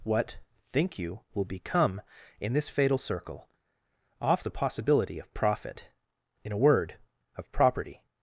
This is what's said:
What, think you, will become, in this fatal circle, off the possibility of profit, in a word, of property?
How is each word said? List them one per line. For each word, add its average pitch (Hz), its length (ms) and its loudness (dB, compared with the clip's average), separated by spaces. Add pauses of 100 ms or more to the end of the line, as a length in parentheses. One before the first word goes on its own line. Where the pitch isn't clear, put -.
What, 110 340 -2 (300)
think 170 300 -2
you, 87 240 -6 (120)
will 98 120 -2
become, 98 560 0 (380)
in 110 140 -2
this 147 160 0
fatal 135 280 2
circle, - 500 -6 (720)
off 135 240 0
the - 100 -4
possibility 117 680 0
of - 140 -14
profit, - 560 -2 (560)
in 101 80 -6
a 104 40 -4
word, 110 380 4 (420)
of - 140 -14
property? - 520 0 (200)